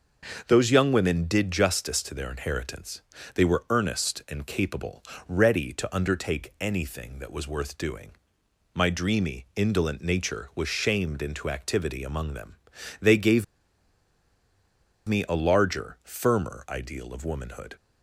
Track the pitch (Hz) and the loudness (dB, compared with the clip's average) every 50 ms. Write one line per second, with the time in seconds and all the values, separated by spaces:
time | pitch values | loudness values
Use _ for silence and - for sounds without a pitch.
0 | _ _ _ _ - - - - - - 120 120 123 113 131 135 135 139 131 113 | _ _ _ _ -16 -14 -14 -14 4 6 6 6 8 8 6 6 6 6 4 4
1 | 95 90 87 85 85 85 107 104 104 95 85 98 98 92 - - - - - - | 4 4 4 2 0 2 2 2 2 2 2 2 2 2 2 -2 -4 -4 -6 -6
2 | - - - 67 67 64 64 65 - 82 71 62 62 - - - - - - - | -6 -6 -8 -8 -8 -8 -8 -6 -4 -4 -4 -4 -6 -8 -12 -14 -14 -16 -16 -16
3 | _ _ _ - - - - - 92 85 85 - - _ 117 120 107 80 58 - | _ _ _ -20 -20 -8 2 2 4 4 4 0 2 _ 2 2 2 0 -2 -2
4 | - - - - - - 76 71 69 - - - 98 87 - - - - - - | -4 -4 -6 -8 -12 -10 -10 -10 -8 -6 -2 -2 -2 -2 -2 -8 -8 -10 -12 -14
5 | _ - - - - - - 92 107 117 113 92 67 64 69 - - - - 95 | _ -18 -18 -16 -10 -4 2 4 6 6 6 2 -2 -4 -6 -6 -6 -2 -2 0
6 | 92 92 92 - - - 82 76 - - _ _ 95 104 104 92 80 - - 62 | 2 2 0 0 -2 -4 -4 -4 -6 -12 _ _ -6 -4 -2 -2 -4 -4 -8 -12
7 | 58 60 65 67 64 52 - 78 73 71 73 73 71 71 - - 82 76 60 52 | -14 -12 -12 -12 -12 -10 -8 -10 -8 -6 -4 -4 -6 -6 -6 -6 -6 -6 -6 -8
8 | 50 - - _ _ _ _ _ _ _ _ _ _ _ _ 87 90 90 87 87 | -14 -20 -20 _ _ _ _ _ _ _ _ _ _ _ _ 2 2 2 2 0
9 | 110 110 110 110 92 78 65 64 - _ _ 104 101 110 104 92 80 78 71 - | 0 0 2 2 0 -2 -4 -8 -14 _ _ 0 0 2 2 2 2 0 -2 -4
10 | 69 87 90 92 85 - - 53 65 - _ - 80 73 - - - 113 107 101 | -2 0 0 0 0 -4 -8 -8 -10 -10 _ -6 -4 -4 -4 -2 0 0 0 0
11 | 90 80 76 69 73 73 76 - - 80 69 67 - - - 104 82 73 - 65 | 0 -2 -4 -4 -6 -6 -6 -6 -6 -6 -6 -6 -4 -2 -2 0 0 -2 -6 -6
12 | 65 65 73 78 80 78 71 57 52 52 - _ _ _ _ - - - - - | -8 -6 -4 -4 -4 -4 -6 -10 -12 -16 -20 _ _ _ _ -16 -16 -16 -14 2
13 | 92 107 113 110 104 110 113 117 107 _ _ _ _ _ _ _ _ _ _ _ | 6 6 6 8 6 4 4 4 0 _ _ _ _ _ _ _ _ _ _ _
14 | _ _ _ _ _ _ _ _ _ _ _ _ _ _ _ _ _ _ _ _ | _ _ _ _ _ _ _ _ _ _ _ _ _ _ _ _ _ _ _ _
15 | _ 107 107 104 - - 85 82 80 87 90 101 101 90 - 65 53 - - _ | _ -2 0 0 0 0 0 2 4 4 6 6 4 2 0 -6 -8 -10 -16 _
16 | _ - - - - 123 120 107 82 - 52 57 - - 67 65 64 64 - 65 | _ -16 -12 0 2 2 2 2 0 -4 -8 -14 -12 -8 -8 -8 -8 -8 -10 -10
17 | 60 60 64 69 73 80 78 69 64 60 - - 50 - - _ _ _ _ _ | -10 -10 -12 -8 -6 -6 -6 -6 -8 -10 -12 -14 -14 -14 -16 _ _ _ _ _